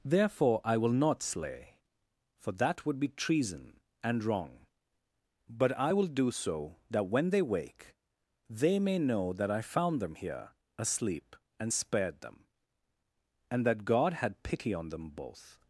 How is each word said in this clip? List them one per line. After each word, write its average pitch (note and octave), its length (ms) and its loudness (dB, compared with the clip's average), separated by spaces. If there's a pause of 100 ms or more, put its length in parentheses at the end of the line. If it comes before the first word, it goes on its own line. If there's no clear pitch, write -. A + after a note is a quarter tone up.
Therefore D3+ 600 4
I A2+ 120 4
will A#2 160 4
not C#3+ 280 2
slay, C#2+ 600 -8 (540)
for - 180 -6
that B2 340 0
would C#3 120 -2
be C#3 100 0
treason G2+ 720 -2 (240)
and A#2 200 0
wrong, F#2+ 420 -2 (800)
but B2+ 300 0
I C#3+ 160 0
will G3 160 2
do C3 240 2
so D#2+ 440 -6 (140)
that G#2+ 180 0
when C#3+ 240 0
they G3 100 2
wake F#2 540 -4 (540)
they D3+ 300 2
may G3 180 0
know G#2+ 360 0
that G2+ 180 0
I A2 100 0
found E3 380 0
them D#2+ 160 -4
here, D2 400 -10 (240)
asleep, A2 580 -4 (240)
and A2+ 140 -4
spared F#2 480 -2
them - 240 -16 (1080)
and B2 120 0
that G#2+ 220 2
God C3 280 4
had A#2 300 -4
pity A2+ 300 -4
on E2 160 -6
them D#2+ 200 -8
both." C#2+ 600 -14